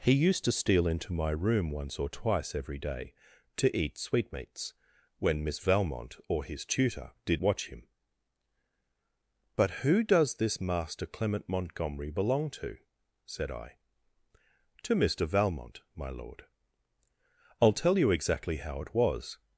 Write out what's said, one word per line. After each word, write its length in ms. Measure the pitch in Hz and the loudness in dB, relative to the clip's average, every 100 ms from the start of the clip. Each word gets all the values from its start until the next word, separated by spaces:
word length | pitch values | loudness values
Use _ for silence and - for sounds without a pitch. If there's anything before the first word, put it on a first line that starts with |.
He 120 | - | 6
used 320 | 139 170 190 | 6 4 2
to 60 | - | 0
steal 360 | - - 92 85 | 0 4 4 4
into 260 | 82 - | 0 -2
my 160 | 85 78 | -2 0
room 400 | 78 98 113 82 | 0 0 0 0
once 300 | 73 69 - | -4 -8 -6
or 100 | 69 | -6
twice 460 | - 117 92 - | -4 -2 -2 -2
every 240 | 73 67 71 | -6 -6 -6
day 340 | 76 64 67 _ _ _ _ - | -6 -6 -10 _ _ _ _ 0
to 180 | 135 104 | 0 2
eat 220 | 76 - | -4 -4
sweetmeats, 760 | - 127 - 69 - - - _ _ _ _ _ | -2 -2 -2 -10 -10 -12 -14 _ _ _ _ _
when 260 | 92 76 | 0 2
Miss 160 | 76 71 | -2 -2
Valmont 560 | 92 98 90 62 60 - _ | 2 2 2 -4 -10 -16 _
or 160 | 80 | -4
his 220 | 71 69 | -4 -10
tutor 480 | - - 127 - 62 _ - | -4 0 0 -2 -14 _ -2
did 160 | 73 | 2
watch 280 | 98 98 - | 2 0 -6
him.' 180 | 60 _ _ _ _ _ _ _ _ _ _ _ _ _ _ _ _ _ | -14 _ _ _ _ _ _ _ _ _ _ _ _ _ _ _ _ _
'But 320 | - 95 - 131 | 2 2 2 2
who 160 | 202 | 4
does 320 | 220 185 147 | 6 4 4
this 260 | - 110 - | 2 -2 0
Master 460 | 92 87 82 - 90 | 0 0 -2 -8 -10
Clement 420 | - 110 104 - | -4 -2 -2 -2
Montgomery 600 | 92 90 - 78 71 73 | -4 -4 -4 -4 -4 -4
belong 400 | 82 104 139 156 | -2 0 0 -2
to?' 280 | - 62 55 _ _ _ _ | -6 -10 -10 _ _ _ _
said 280 | - - 69 | -16 -8 -6
I. 240 | 60 58 _ _ _ _ _ _ _ _ _ _ _ | -6 -12 _ _ _ _ _ _ _ _ _ _ _
'To 140 | - 220 | -2 2
Mister 280 | 95 - | 2 2
Valmont, 560 | 80 98 104 76 58 - _ | 0 2 2 -2 -10 -18 _
my 160 | - 67 | -8 -8
Lord. 360 | 62 58 - - _ _ _ _ _ _ _ _ _ _ _ | -8 -12 -14 -20 _ _ _ _ _ _ _ _ _ _ _
I'll 120 | 113 | 4
tell 240 | 104 175 190 | 6 2 4
you 140 | 127 | 4
exactly 460 | 85 - 78 - 78 | 2 2 -2 -2 -6
how 240 | 78 69 | -6 -8
it 120 | 76 | -4
was. 460 | 117 113 62 - - _ | 2 2 0 -8 -16 _